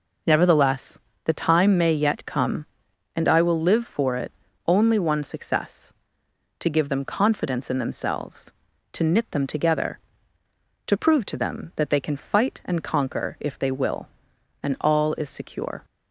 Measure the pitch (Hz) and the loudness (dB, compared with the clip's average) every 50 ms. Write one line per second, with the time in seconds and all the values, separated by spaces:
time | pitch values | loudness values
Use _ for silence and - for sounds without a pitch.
0 | _ _ _ _ _ - 156 156 175 180 165 151 139 135 135 - - - - - | _ _ _ _ _ 2 4 6 6 6 6 4 4 2 2 -4 -8 -18 -18 -20
1 | _ _ _ _ _ - 156 - - - 165 170 190 202 196 175 170 165 160 147 | _ _ _ _ _ -4 -4 0 2 2 4 6 6 4 4 4 4 2 2 2
2 | 147 143 - - - - - 147 127 127 - 151 151 _ _ _ _ _ _ _ | 2 0 0 -2 -8 -4 -2 0 0 0 -2 -6 -8 _ _ _ _ _ _ _
3 | _ _ _ 165 160 143 156 165 170 170 170 160 160 175 208 240 233 - - - | _ _ _ -2 2 4 4 4 4 2 2 2 2 2 2 2 0 -4 -4 -2
4 | 139 131 123 127 - - _ _ _ _ _ _ _ - 180 202 220 226 226 214 | 0 0 0 -2 -6 -8 _ _ _ _ _ _ _ 2 4 4 4 4 2 2
5 | 175 160 151 151 147 - - 147 - - - - - - - - - - _ _ | 2 2 0 0 -2 -6 -8 -12 -6 -4 -4 -4 -4 -8 -16 -20 -20 -20 _ _
6 | _ _ _ _ _ _ _ _ _ _ _ _ - 165 147 156 147 143 143 135 | _ _ _ _ _ _ _ _ _ _ _ _ -4 0 0 0 0 0 -2 -4
7 | 135 - - - 196 220 214 - - 143 127 123 - - 131 131 117 120 - - | -4 -6 -2 0 2 2 2 0 -2 -2 -2 -4 -4 -4 -4 -2 -2 -4 -6 -4
8 | - 107 76 50 50 - - - - - _ _ _ _ _ _ _ _ - - | -4 -2 -2 -4 -6 -10 -14 -18 -20 -20 _ _ _ _ _ _ _ _ -4 -2
9 | 170 156 165 214 - _ - 147 139 135 - 147 156 165 160 147 - - - _ | 0 2 2 0 0 _ -2 -2 -2 -2 -2 0 0 0 0 0 -2 -6 -6 _
10 | _ _ _ _ _ _ _ _ _ _ _ _ _ _ _ _ _ - 208 - | _ _ _ _ _ _ _ _ _ _ _ _ _ _ _ _ _ -2 -2 2
11 | - 320 320 277 196 - - 123 120 85 78 82 - 165 _ - 151 - 147 143 | 2 2 2 2 0 -4 -4 -4 -4 -4 -4 -6 -10 -10 _ -4 -2 0 0 -2
12 | - - 147 143 - - - 208 247 269 _ - _ - 180 165 - - - 147 | 0 -2 -6 -6 -4 0 0 0 0 0 _ -10 _ -4 -4 -4 -2 0 0 0
13 | 135 135 - 117 101 90 160 _ - 151 - _ 139 135 131 139 135 101 - 50 | 0 0 -4 -4 -6 -6 -8 _ -6 -6 -4 _ -2 -2 0 0 -2 -2 -2 -4
14 | - - _ _ _ _ _ _ _ _ _ _ - 143 135 - - 156 151 151 | -8 -14 _ _ _ _ _ _ _ _ _ _ -4 -4 -4 0 2 2 2 2
15 | 151 151 147 - 147 - - - 139 - - - - - - - - _ _ _ | 2 0 -2 -4 -6 -8 -8 -12 -12 -10 -8 -8 -6 -6 -8 -10 -14 _ _ _
16 | _ _ | _ _